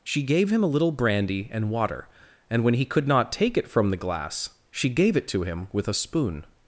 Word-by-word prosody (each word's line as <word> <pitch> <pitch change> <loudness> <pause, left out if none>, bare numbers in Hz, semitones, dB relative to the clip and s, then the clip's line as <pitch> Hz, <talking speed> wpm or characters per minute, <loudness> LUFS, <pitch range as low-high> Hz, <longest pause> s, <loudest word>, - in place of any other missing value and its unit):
She 145 - -1
gave 170 +9 +2
him 225 -1 +3
a - - +4
little 165 +2 +2
brandy 100 -6 0
and 110 -1 -3
water, 110 -1 -3 0.4
and 115 +1 +1
when 120 0 +4
he 135 +3 +1
could 150 +2 0
not 125 -4 +3
take 225 +4 +1
it - - +1
from 110 -4 +2
the 95 - -1
glass 85 -4 -5 0.2
she 140 - 0
gave 185 - +3
it - - 0
to 95 -2 -1
him 85 +2 -7
with 100 +1 -2
a - - 0
spoon. 105 - -2
115 Hz, 235 wpm, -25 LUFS, 100-150 Hz, 0.4 s, a